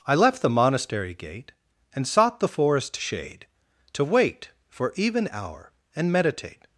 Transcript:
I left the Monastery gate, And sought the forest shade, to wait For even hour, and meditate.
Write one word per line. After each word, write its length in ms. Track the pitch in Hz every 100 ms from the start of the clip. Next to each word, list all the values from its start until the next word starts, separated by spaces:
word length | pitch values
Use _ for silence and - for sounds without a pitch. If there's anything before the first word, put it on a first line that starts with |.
| -
I 80 |
left 260 | 147 247 254
the 80 | 135
Monastery 640 | 117 127 131 - 107 92
gate, 380 | 87 78 95 - _ _ _ _
And 140 | 135 131
sought 320 | - 233 233
the 80 |
forest 520 | 190 - 147 143 - -
shade, 500 | - 95 71 - - _ _ _ _
to 120 | -
wait 460 | 143 233 170 - - _ _
For 240 | - 123
even 340 | - 220 226 214
hour, 400 | 104 92 73 - _ _
and 180 | - 175
meditate. 460 | 180 170 - 90 - _